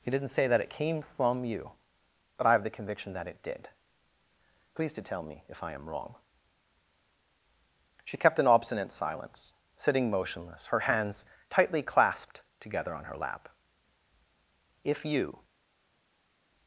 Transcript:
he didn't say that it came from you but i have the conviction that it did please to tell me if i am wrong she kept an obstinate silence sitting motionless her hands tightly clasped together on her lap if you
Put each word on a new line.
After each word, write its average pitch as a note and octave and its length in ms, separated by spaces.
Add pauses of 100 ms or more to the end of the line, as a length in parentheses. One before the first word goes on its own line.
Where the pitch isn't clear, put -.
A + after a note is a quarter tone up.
he B2 100
didn't C#3 180
say C#3 180
that A#2+ 140
it - 80
came D#3 340
from B2 420
you G#2 240 (680)
but - 100
i A#2 60
have G#2 100
the A2 60
conviction G#2 440
that F2 140
it F2 160
did - 260 (1040)
please D#3+ 180
to - 80
tell F#2+ 200
me D2+ 260
if - 160
i E2 100
am C#2+ 140
wrong D2+ 280 (1900)
she - 140
kept D#3+ 220
an C#3 80
obstinate A#2 440
silence - 600 (220)
sitting C3 340
motionless F2 580
her A2+ 120
hands G#2+ 460 (260)
tightly E3+ 320
clasped - 600 (180)
together F2+ 340
on D2 100
her - 140
lap C#2 320 (1300)
if C#3+ 200
you C#3 360 (1300)